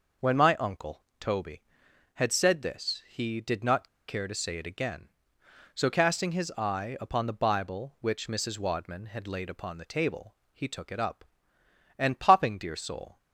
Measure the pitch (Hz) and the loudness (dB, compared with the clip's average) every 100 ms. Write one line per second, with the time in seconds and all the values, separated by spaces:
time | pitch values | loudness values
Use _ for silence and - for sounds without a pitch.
0 | _ _ 131 135 156 160 110 92 76 - | _ _ 2 6 6 6 -2 -4 -8 -10
1 | _ _ - 101 87 - _ _ _ _ | _ _ -2 -2 -4 -14 _ _ _ _
2 | _ - 123 - 180 170 107 - - - | _ -2 0 4 4 4 -2 -6 -8 -8
3 | - - 117 113 110 110 120 127 - _ | -10 -6 -4 -4 -2 0 2 2 0 _
4 | - 110 98 98 - 85 85 - 131 80 | -8 -6 -4 -6 -6 -6 -8 -6 -6 -6
5 | - _ _ _ _ - - - 135 175 | -16 _ _ _ _ -20 -16 0 2 4
6 | 170 - 180 175 175 - 104 95 107 135 | 4 4 -2 -2 -4 -2 0 0 -4 -8
7 | - 123 113 107 113 104 95 95 135 _ | -2 0 0 2 2 2 0 -8 -10 _
8 | 113 107 - 110 - 104 98 85 85 87 | -2 -2 -2 -4 -4 -2 -2 -2 -4 -10
9 | 110 110 98 95 92 87 92 85 82 151 | -8 -10 -6 -6 -6 -8 -8 -10 -6 0
10 | 160 - - _ _ _ 131 - 85 101 | 0 -2 -12 _ _ _ -6 -6 -8 -2
11 | 107 - - _ _ _ _ _ _ - | -2 -4 -20 _ _ _ _ _ _ -2
12 | 131 127 - 185 123 101 85 80 - - | -2 4 8 8 6 -2 -6 -8 -6 -8
13 | - - _ | -10 -18 _